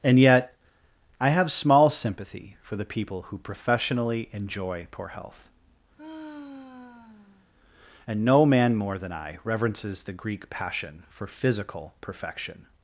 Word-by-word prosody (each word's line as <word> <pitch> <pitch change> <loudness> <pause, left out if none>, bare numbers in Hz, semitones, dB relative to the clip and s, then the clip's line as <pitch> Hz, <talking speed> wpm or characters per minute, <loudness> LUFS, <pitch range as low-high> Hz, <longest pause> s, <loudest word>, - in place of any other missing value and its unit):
And 130 -2 +7
yet 125 -1 +7 0.7
I 130 +2 +3
have 180 +1 +3
small 145 +1 +7
sympathy 100 -7 -7
for - - -10
the 105 0 -6
people 100 -5 -8
who 100 - -11
professionally 115 +2 -2
enjoy 95 -4 -8
poor - - -12
health, - - -16 2.6
and 110 -1 -3
no 140 +5 +7
man 120 -4 +4
more 100 -2 -4
than 95 -1 -11
I 80 0 -11
reverences 110 -4 -4
the 100 - -11
Greek 100 +2 -9
passion 80 +4 -7
for 100 - -12
physical 105 0 -4
perfection. - - -11
110 Hz, 125 wpm, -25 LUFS, 100-125 Hz, 2.6 s, And